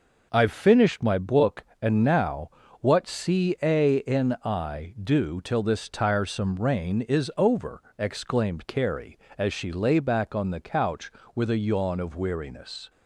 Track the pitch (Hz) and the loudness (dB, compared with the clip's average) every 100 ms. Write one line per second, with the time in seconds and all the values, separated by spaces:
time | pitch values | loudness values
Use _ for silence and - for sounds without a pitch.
0 | _ _ _ 113 113 - 190 240 214 - | _ _ _ 2 2 4 6 8 6 4
1 | 113 95 95 135 104 - _ _ 113 107 | 0 0 2 2 2 0 _ _ 0 2
2 | 120 165 85 69 - _ - - 123 170 | 4 2 0 -6 -10 _ -20 -4 2 2
3 | - - - 185 180 - 156 156 147 135 | 0 -8 -2 0 0 0 0 2 4 2
4 | - 135 127 120 117 98 76 76 82 110 | 0 0 0 -2 -4 -4 -4 -8 -12 -10
5 | 98 147 87 87 - 120 107 107 - - | 0 2 2 -4 -2 -2 0 -2 -4 -2
6 | 107 101 101 - 98 92 120 120 85 104 | 0 0 -2 -2 -2 0 0 -2 -2 -2
7 | 123 147 135 - 202 226 - 120 _ - | 0 -2 -2 0 2 0 -4 -14 _ -6
8 | 104 - - 123 107 82 - 135 120 69 | -6 -6 -2 0 0 -4 -6 -2 -2 -4
9 | - - - - 101 - 95 87 113 160 | -10 -20 -20 -4 -4 -2 -6 -2 2 2
10 | 131 117 104 107 98 85 - 160 107 78 | 2 -2 -2 -4 -4 -4 -4 -2 -2 -4
11 | - - - - 117 113 107 101 95 90 | -14 -20 -10 -4 -2 0 0 0 0 -2
12 | 87 82 95 85 71 64 - - - _ | -4 -4 -4 -4 -8 -12 -16 -16 -16 _